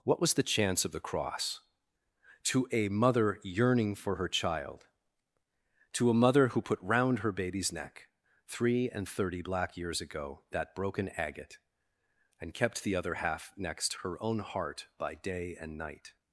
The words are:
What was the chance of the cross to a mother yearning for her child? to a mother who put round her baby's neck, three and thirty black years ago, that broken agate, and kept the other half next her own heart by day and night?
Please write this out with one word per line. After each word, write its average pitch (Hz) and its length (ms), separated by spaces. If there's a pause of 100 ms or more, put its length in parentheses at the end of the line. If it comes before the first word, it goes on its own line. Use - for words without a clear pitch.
What - 160
was 165 140
the 135 100
chance 98 400
of 87 80
the 80 80
cross - 600 (840)
to 131 260
a 107 180
mother 107 540
yearning 107 520
for 98 200
her 90 120
child? 71 600 (1040)
to 120 160
a 117 40
mother 127 340
who 117 140
put - 200
round 120 380
her 107 140
baby's 92 400
neck, - 340 (400)
three 120 420
and 98 200
thirty 90 320
black 90 360
years 85 260
ago, 73 500
that 82 240
broken 98 420
agate, 76 400 (840)
and 82 140
kept - 300
the 98 120
other 87 200
half 80 420
next 87 460
her 90 180
own 113 160
heart 92 480 (140)
by 76 160
day 87 440
and 78 200
night? 73 340 (200)